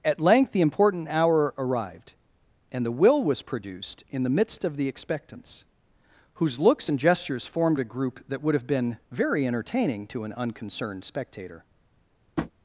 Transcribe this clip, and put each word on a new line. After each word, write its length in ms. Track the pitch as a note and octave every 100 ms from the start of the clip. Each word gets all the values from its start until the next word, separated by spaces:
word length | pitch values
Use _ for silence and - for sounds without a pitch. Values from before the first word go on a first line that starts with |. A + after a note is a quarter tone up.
At 160 | D#3 C#3+
length 320 | D#3+ A#3+ C4
the 100 | G3
important 460 | D#3 - G#3 F3+ D#3
hour 440 | D#3 E3 D#3+ D3 -
arrived, 560 | B2+ B2 G2 E2+ - _ _ _ _ _ _
and 140 | B2+
the 60 | A#2
will 320 | A#2+ G3+ D4
was 200 | F3+ B2+
produced 600 | - A#2+ G2 F2+ F#2+ - -
in 140 | C3+
the 60 | B2+
midst 360 | D3 A3 -
of 100 | F3+
the 120 | C#3+ C#3
expectants, 760 | - - D3+ - G#2+ - - _ _ _ _ _ _ _
whose 240 | - D#3+ A#2+
looks 300 | F#3 C#4+ -
and 120 | C#3
gestures 480 | D3+ F3+ - B2+ -
formed 340 | E3 E3 D3
a 40 |
group 380 | A#2 A#2+ C3 - -
that 120 | C3+
would 140 | D3+
have 120 | D3 B2
been 320 | C#3 A#2+ A2+ _
very 340 | B2+ D4+ F#3+ C3
entertaining 600 | A#2+ - B3 G3+ G#2 G#2
to 160 | B2
an 100 | G#2+
unconcerned 720 | G#2+ A#2+ A2 G#2 - A2+ F#2+
spectator. 600 | - C#3+ B2 - F#2 E2+ _ _ _ _ _ _ _ - - _